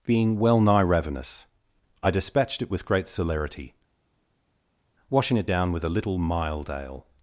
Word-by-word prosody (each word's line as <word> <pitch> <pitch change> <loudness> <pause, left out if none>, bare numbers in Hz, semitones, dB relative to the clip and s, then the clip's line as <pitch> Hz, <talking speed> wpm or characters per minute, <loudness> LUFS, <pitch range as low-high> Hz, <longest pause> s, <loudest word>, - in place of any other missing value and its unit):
Being 110 -2 +2
well 115 +1 +5
nigh 105 -2 +6
ravenous, 80 -7 -1 0.6
I - - +3
dispatched - - 0
it - - -5
with - - -5
great 95 -1 +1
celerity, 80 -5 -5 1.4
washing 135 -2 +2
it 100 - -2
down 90 -1 0
with 85 0 -4
a 80 - -1
little 95 +1 -2
mild 80 -3 -3
ale. 70 -2 -10
90 Hz, 150 wpm, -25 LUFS, 75-105 Hz, 1.4 s, nigh